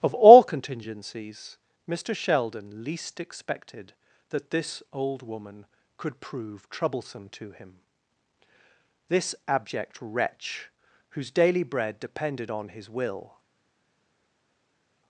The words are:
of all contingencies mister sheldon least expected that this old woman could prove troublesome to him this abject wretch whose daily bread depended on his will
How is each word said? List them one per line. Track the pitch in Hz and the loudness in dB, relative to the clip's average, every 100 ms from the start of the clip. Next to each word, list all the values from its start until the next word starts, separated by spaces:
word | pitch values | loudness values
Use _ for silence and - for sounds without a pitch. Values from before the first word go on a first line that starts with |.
of | 156 | -2
all | 226 214 247 | 8 12 12
contingencies | 247 143 131 120 110 107 98 117 107 107 - - _ _ | 12 -8 -8 -10 -10 -14 -12 -14 -14 -16 -20 -20 _ _
mister | - 170 - | -8 -8 -6
sheldon | 214 - 151 117 110 101 107 | -6 0 0 0 -8 -14 -12
least | 120 170 - - | -10 -10 -12 -14
expected | 170 - - - - 117 95 _ _ _ _ | -14 -14 -8 -10 -10 -20 -20 _ _ _ _
that | 147 - | -8 -4
this | 165 156 - - | -6 -6 -14 -14
old | 139 135 131 | -6 -6 -6
woman | 117 110 104 104 101 _ _ - | -10 -12 -12 -18 -20 _ _ -10
could | 156 123 | -10 -10
prove | - 135 110 104 - | -12 -10 -10 -14 -16
troublesome | - 160 127 - 113 98 | -6 -4 -4 -10 -16 -18
to | - 107 | -16 -16
him | - 95 92 _ _ _ _ _ _ _ _ - _ _ _ _ | -16 -20 -20 _ _ _ _ _ _ _ _ -20 _ _ _ _
this | 180 - - - | -2 -2 -10 -4
abject | 135 110 120 - - | -4 -4 -8 -8 -12
wretch | 117 117 113 - - - - _ _ _ _ | -8 -4 -4 -6 -14 -14 -16 _ _ _ _
whose | - 127 | -12 -4
daily | - 175 180 | 2 2 2
bread | 151 135 110 101 | -4 -4 -6 -8
depended | 123 - 151 127 110 | -14 -8 -8 -6 -8
on | 107 101 | -8 -10
his | 107 101 | -16 -12
will | 117 120 98 - - _ _ _ _ _ _ _ _ _ _ _ _ _ _ _ _ | -6 -6 -8 -14 -20 _ _ _ _ _ _ _ _ _ _ _ _ _ _ _ _